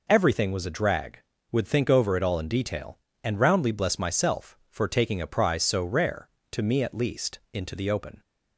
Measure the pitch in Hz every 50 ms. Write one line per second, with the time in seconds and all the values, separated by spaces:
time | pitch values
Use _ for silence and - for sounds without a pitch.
0 | _ - 202 220 185 147 - - 107 95 95 95 87 90 80 - 104 104 92 78
1 | 78 - - - _ _ _ _ _ _ - 117 104 - - 147 135 - 135 131
2 | 117 101 92 90 95 90 90 82 80 78 110 127 123 - - 76 - - - _
3 | _ _ _ _ - 113 104 98 120 151 190 190 139 117 107 104 95 90 - -
4 | 92 87 - - - 165 - - - - - _ _ _ _ - 113 98 - 123
5 | 117 - 107 90 80 76 - - 107 87 82 82 - - - 95 90 87 107 147
6 | 175 - - - - _ _ _ _ _ - - 107 104 123 139 123 - - 95
7 | 123 104 - - - - - - _ _ - 101 92 - - 92 98 101 104 101
8 | - - 107 - _ _ _ _ _ _ _